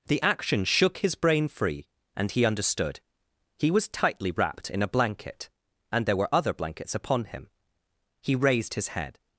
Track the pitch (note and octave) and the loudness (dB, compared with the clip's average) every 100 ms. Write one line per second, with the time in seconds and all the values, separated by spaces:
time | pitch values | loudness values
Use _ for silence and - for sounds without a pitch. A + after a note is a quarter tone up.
0 | - D#3 F#3 G3 - A2 F#2 - F#3 - | 0 0 2 0 0 0 2 2 2 2
1 | F#3+ - E3 D#3 D3+ - F#2+ C#2+ - _ | -2 2 2 2 0 0 -2 -2 -10 _
2 | _ - G2+ A#2+ A2+ G#2 - - D#2 - | _ -4 0 2 2 2 -2 0 -4 -4
3 | _ _ _ _ _ _ D3+ G3 - - | _ _ _ _ _ _ 2 2 0 0
4 | F3+ - F#2+ F2 F2+ - - G2 G2+ B2+ | -2 0 -4 0 -2 -2 -6 -2 0 2
5 | A#2 G#2 - - - _ _ _ _ A2+ | 0 -2 -12 -14 -18 _ _ _ _ -2
6 | G#2 F#2+ G2 D#3 C3 E2+ D#2+ - - - | 2 2 2 2 0 -4 -6 -6 -6 -6
7 | - B2+ A2+ A#2+ - _ _ _ _ _ | 0 -2 -2 -10 -14 _ _ _ _ _
8 | _ _ - C3 C3+ B2 A2 - - F#2 | _ _ -2 2 4 2 0 -4 -4 -4
9 | C#2+ - _ | -8 -12 _